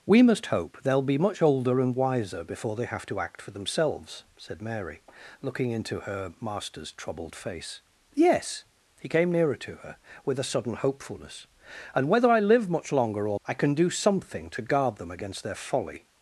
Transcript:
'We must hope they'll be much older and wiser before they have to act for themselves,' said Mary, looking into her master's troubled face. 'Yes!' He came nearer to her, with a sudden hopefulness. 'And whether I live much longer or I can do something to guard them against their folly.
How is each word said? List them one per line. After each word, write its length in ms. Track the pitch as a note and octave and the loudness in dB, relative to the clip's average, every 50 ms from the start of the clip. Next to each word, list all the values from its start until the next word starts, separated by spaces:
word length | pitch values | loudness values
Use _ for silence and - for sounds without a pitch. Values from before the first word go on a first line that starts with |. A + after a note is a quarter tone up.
| _ | _
'We 200 | - G3 A#3 B3+ | 8 8 10 10
must 240 | A#3+ G#3+ - - | 8 6 4 0
hope 340 | - - F#2+ E2+ - - - | -2 0 0 -2 -4 -10 -4
they'll 220 | - C3+ C3 C#3 C3+ | 0 2 2 2 2
be 160 | C3 C#3 C#3 | 2 2 2
much 220 | F3 G#3+ F#3 - E3 | 2 0 2 4 4
older 360 | D3+ C#3 C3 B2 B2+ B2 C3 | 4 4 4 2 2 2 2
and 160 | B2+ B2+ A#2+ | 2 2 2
wiser 480 | B2+ C3 C3 C3 B2 G#2+ F2+ F#2 F2 E2+ | 0 0 0 0 -2 -2 -4 -6 -10 -8
before 320 | - G2 - - A#2 G#2+ | -8 -8 -6 -6 -6 -4
they 120 | A2 A#2+ | -4 -6
have 180 | - A2 F#2+ - | -6 -6 -8 -6
to 140 | - G#2+ F#2+ | -6 -4 -4
act 200 | E2+ - - - | -4 -6 -8 -14
for 120 | - - | -18 -14
themselves,' 720 | G2+ G2+ G2 - - - D#3+ C#3+ F#2 D#2 D#2+ - - - - _ _ | -12 -8 -8 -4 0 0 0 0 0 -4 -10 -14 -18 -18 -18 _ _
said 260 | _ - - F#2 E2 | _ -14 -14 -14 -10
Mary, 400 | G#2 A2+ A2+ G#2+ F#2+ D#2 D#2+ - _ - - - - - - _ - | -8 -8 -6 -6 -8 -8 -10 -14 _ -20 -20 -20 -20 -20 -18 _ -10
looking 260 | C3+ B2+ - C3 B2 | -8 -4 -2 -2 -2
into 320 | A#2 A2+ G#2 - A2 F2+ | -2 -4 -4 -4 -6 -6
her 320 | - G#2+ G2+ G2 F#2+ F2+ E2 _ | -6 -8 -8 -6 -8 -8 -10 _
master's 500 | A2+ G#2+ G#2 G2 - - - - D#2 - | -8 -8 -8 -8 -10 -10 -12 -12 -14 -14
troubled 440 | - - - - E2+ D#2+ E2+ D#2 - | -14 -12 -10 -10 -8 -8 -10 -12 -12
face. 460 | - - A#2 F2+ D#2+ - - - - _ _ _ _ _ _ _ | -10 -10 -10 -10 -10 -12 -14 -14 -16 _ _ _ _ _ _ _
'Yes!' 500 | C#4 E4 F4+ C#4+ - - - - - - _ _ _ _ _ _ _ | 4 4 4 4 2 -2 -6 -10 -12 -14 _ _ _ _ _ _ _
He 100 | - | -8
came 240 | D3 - D#3+ F3 F3+ | 0 2 2 2 4
nearer 240 | E3+ E3+ E3 D3+ A#2 | 4 2 2 2 0
to 200 | - - - E2 | -2 -6 -12 -12
her, 200 | - - - - _ _ - - - _ | -14 -14 -16 -18 _ _ -20 -20 -6 _
with 140 | C#3 C3 C3+ | -2 -2 -2
a 40 | B2+ | -4
sudden 320 | - - C3 G#2+ A#2+ G#2 | -2 -2 -2 -2 -2 -4
hopefulness. 720 | - - C3+ C3 - - - A2+ - D2 - - - - _ _ _ - - - - - - - | 0 0 -2 -2 -2 -12 -14 -14 -14 -14 -16 -18 -18 -20 _ _ _ -20 -18 -18 -16 -16 -4 -2
'And 140 | C3+ C3 | 0 2
whether 220 | D3 G3+ A#3+ B3 A#3+ | 4 4 6 6 6
I 80 | A#3 A3 | 6 6
live 300 | G#3 G3+ A3+ B3 A3 F3 | 6 6 6 4 4 0
much 240 | E3+ D3+ - - D3+ | -2 -2 -2 0 2
longer 340 | C#3 A#2+ A2 G2+ G#2 G#2 | 2 2 2 0 -2 -2
or 120 | G#2+ G2+ G2+ _ | -2 -2 -2 _
I 80 | - B2 | -6 -2
can 220 | - - C#3+ D3 | 2 2 2 4
do 160 | C#3+ F3 F3+ | 4 2 2
something 580 | - - - G#3+ G3 F#3 - - - F#2 E2 E2+ | 2 2 2 2 2 2 -2 -6 -10 -10 -10 -8
to 100 | - - A2 | -8 -8 -4
guard 320 | - C#3+ C#3+ C3+ B2 G#2+ | 0 0 2 2 0 -2
them 160 | - F2+ E2+ | -4 -12 -12
against 320 | F2+ F2 G#2 G2 F#2 - - | -10 -8 -8 -10 -10 -8 -8
their 120 | G#2+ F#2 | -8 -8
folly. 520 | - - - - C3 G2 D#2 D2 D#2 _ _ _ _ | -8 -6 -4 -2 -2 -2 -4 -10 -14 _ _ _ _